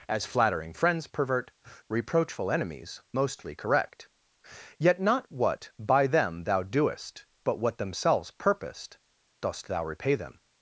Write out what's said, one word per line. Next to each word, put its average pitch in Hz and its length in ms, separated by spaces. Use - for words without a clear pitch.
As 110 160
flattering 90 480
friends 170 340
pervert, 127 440
reproachful 113 640
enemies 95 500
mostly 131 420
correct. - 540
Yet 180 220
not 202 300
what 113 480
by 131 280
them 101 380
Thou 95 180
doest, 113 640
but 113 160
what 113 180
themselves 98 540
purposed, - 680
dost - 260
Thou 85 180
repay 80 300
them. 78 260